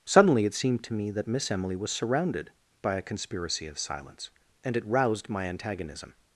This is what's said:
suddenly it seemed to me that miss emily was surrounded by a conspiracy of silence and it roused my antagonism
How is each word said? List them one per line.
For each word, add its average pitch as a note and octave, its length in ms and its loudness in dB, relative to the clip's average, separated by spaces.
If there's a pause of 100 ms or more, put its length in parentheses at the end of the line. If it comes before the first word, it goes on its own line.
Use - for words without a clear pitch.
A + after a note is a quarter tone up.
suddenly D#3 400 8
it G#2 80 2
seemed B2 300 0
to - 100 -8
me G#2 180 -2
that G#2 160 -4
miss A2+ 240 -2
emily F#2 240 -2
was G2+ 160 -4
surrounded B2 600 -2 (300)
by G2+ 140 0
a F#2+ 60 -4
conspiracy F2 680 -6
of D2+ 120 -12
silence C#2 500 -10 (340)
and B2 120 -4
it A#2 100 -2
roused A2 440 2
my G2 160 -4
antagonism F2+ 680 -8 (220)